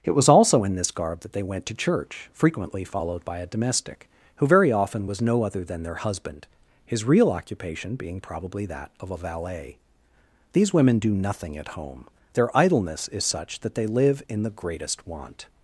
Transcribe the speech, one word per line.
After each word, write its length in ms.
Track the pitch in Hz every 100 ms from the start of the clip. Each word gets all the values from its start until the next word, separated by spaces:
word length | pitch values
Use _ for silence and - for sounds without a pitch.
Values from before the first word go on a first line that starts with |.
It 80 | -
was 180 | 135 139
also 340 | 160 226 131
in 100 | 98
this 160 | 92 90
garb 300 | - 82 85
that 140 | -
they 100 | 101
went 240 | 95 92 -
to 80 |
church, 540 | 110 - 151 71 - -
frequently 500 | - 160 143 90 98
followed 400 | 90 98 85 87
by 140 | - 87
a 100 | 90
domestic, 600 | 107 123 127 - - - _ _ _
who 100 | 139
very 240 | 185 180
often 360 | 107 98 113 98
was 140 | 98
no 240 | 117 120
other 200 | 104 95
than 200 | 87 87
their 220 | 85 82 110
husband, 420 | 95 - 73 - _ _ _ _
his 180 | 117
real 260 | 110 185 214
occupation 680 | 87 - 104 90 80 95 76
being 260 | 87 92
probably 440 | - 80 92 101 101
that 260 | 73 69 _
of 120 | 92
a 60 | 87
valet. 580 | 87 82 87 87 67 - _ _ _ _ _ _ _
These 200 | 175 202
women 260 | 170 131 117
do 140 | 110
nothing 440 | 98 98 - 82 76
at 180 | 71 -
home; 320 | 73 65 - _ _
their 240 | - 120 -
idleness 540 | 185 147 90 78 -
is 160 | 101 -
such 340 | 85 78 -
that 140 | 110
they 120 | 120 110
live 380 | 117 139 139 -
in 120 | 107
the 140 | 110 101
greatest 500 | 87 80 76 - -
want. 420 | 80 62 - - _